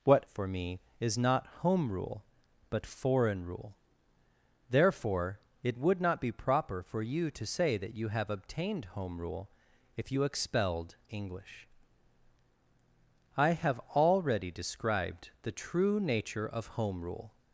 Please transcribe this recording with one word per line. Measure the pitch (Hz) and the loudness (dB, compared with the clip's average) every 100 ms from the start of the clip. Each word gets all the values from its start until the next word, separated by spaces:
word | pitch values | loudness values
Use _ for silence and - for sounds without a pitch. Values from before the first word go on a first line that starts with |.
What | - 139 | 8 6
for | - - 95 | 6 -6 -4
me | 95 87 90 _ _ | -2 -4 -6 _ _
is | 117 110 | -2 2
not | 123 131 - - | 2 2 -2 -2
Home | 170 185 135 | 2 2 0
Rule | 92 95 110 _ _ _ _ _ | -2 -6 -8 _ _ _ _ _
but | 110 | -6
foreign | - - 131 131 113 98 | -6 -4 0 4 2 0
rule; | 87 87 104 - _ _ _ _ _ _ _ _ _ | -6 -8 -12 -18 _ _ _ _ _ _ _ _ _
therefore, | 127 185 - 113 92 87 98 _ _ | 6 6 4 0 0 0 -6 _ _
it | 123 120 | -4 0
would | 156 190 | 2 2
not | 175 156 | 2 2
be | 123 | -2
proper | - - 143 - 92 | -2 2 2 0 -8
for | - 110 | -4 -4
you | 110 151 165 | -2 -2 -4
to | - | -4
say | 110 - 170 107 | -6 0 0 0
that | 95 | -4
you | 107 110 | -4 -2
have | 110 107 | -2 -2
obtained | 101 - - 185 208 | -4 -6 -6 -4 -4
Home | 101 101 92 85 | -6 -6 -6 -4
Rule, | 85 85 95 _ _ _ _ - | -6 -6 -10 _ _ _ _ -10
if | - | -4
you | 135 | 0
expelled | 139 - - 123 98 85 85 - _ | 0 -2 -2 0 0 -2 -6 -14 _
English. | 107 98 90 - - - - - _ _ _ - _ _ _ _ _ _ _ _ _ _ - | -8 -8 -10 -12 -20 -20 -20 -20 _ _ _ -20 _ _ _ _ _ _ _ _ _ _ 2
I | 151 | 2
have | 165 156 120 - | 4 0 -2 0
already | 143 160 190 156 107 90 | 4 4 4 2 0 0
described | 87 85 - 113 101 90 87 - _ | -6 -8 -4 0 0 -2 -6 -16 _
the | 117 | -8
true | - - 170 202 208 | -8 -4 2 2 2
nature | 180 113 - 110 110 | 2 0 -2 -6 -4
of | 113 - | -4 -6
Home | - 107 90 | -2 -2 -2
Rule. | 85 87 107 _ _ | -6 -8 -12 _ _